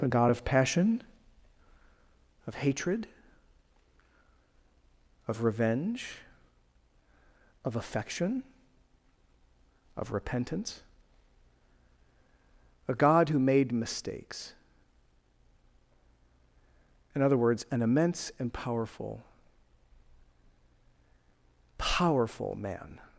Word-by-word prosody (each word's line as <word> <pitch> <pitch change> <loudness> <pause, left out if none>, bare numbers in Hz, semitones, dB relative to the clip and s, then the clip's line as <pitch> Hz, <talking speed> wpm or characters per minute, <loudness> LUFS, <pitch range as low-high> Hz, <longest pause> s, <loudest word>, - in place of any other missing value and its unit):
A 140 - +2
God 120 -1 +5
of 120 0 +1
passion, 170 - +4 1.4
of - - -9
hatred, 175 - -1 2.2
of 115 +1 -4
revenge, 115 - 0 1.6
of - - -3
affection, 175 - -3 1.5
of - - -7
repentance; 125 0 -4 2.1
a - - 0
God 160 +2 +7
who 150 -2 +3
made 135 -1 +5
mistakes: 115 -1 -5 2.6
in 140 - +2
other 140 0 +6
words, 120 -1 +2
an 125 -3 0
immense 160 +9 +2
and 125 -3 -5
powerful 115 -3 -6 2.5
powerful 140 - +1
man. - - -10
130 Hz, 65 wpm, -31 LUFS, 120-160 Hz, 2.6 s, God